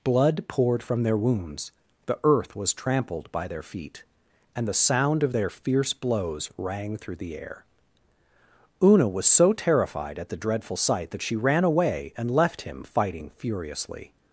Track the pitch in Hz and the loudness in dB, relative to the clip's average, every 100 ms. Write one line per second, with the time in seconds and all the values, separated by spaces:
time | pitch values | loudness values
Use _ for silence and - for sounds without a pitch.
0 | - 123 147 156 - - 123 120 - 120 | 2 4 4 2 -4 0 2 0 -2 0
1 | 113 110 117 113 82 71 - _ _ _ | 2 2 0 0 -4 -12 -14 _ _ _
2 | - - 151 139 - 104 98 - 131 131 | -8 0 2 2 0 -6 -4 -4 -2 -2
3 | - 82 - 82 82 82 - 95 73 - | -2 -8 -6 -8 -6 -8 -8 -10 -12 -16
4 | - _ _ _ _ - 110 95 - 127 | -20 _ _ _ _ -6 -2 0 2 2
5 | 143 156 143 120 98 - - 131 135 - | 2 2 0 0 -2 -4 0 0 0 -4
6 | 127 110 87 76 - - 92 101 104 107 | -2 -2 -2 -6 -10 -8 -6 -4 -6 -8
7 | - 87 90 76 - - _ _ _ _ | -10 -10 -8 -8 -12 -14 _ _ _ _
8 | _ _ _ _ _ _ _ _ 190 208 | _ _ _ _ _ _ _ _ 6 8
9 | 113 95 - - 180 220 - 147 - 85 | 6 2 2 6 6 4 2 2 2 -4
10 | 73 73 87 85 110 110 - 92 - 104 | -8 -8 -8 -4 -2 -2 -4 -4 0 0
11 | 82 98 - 110 127 156 180 156 170 78 | -2 -8 -4 0 2 2 2 2 0 -2
12 | 71 - 120 135 170 - - 67 - - | -8 -6 0 2 2 0 -12 -12 -4 0
13 | 101 82 76 _ 123 101 78 71 - 76 | 0 -4 -12 _ -6 -4 -6 -8 -10 -10
14 | - _ _ | -14 _ _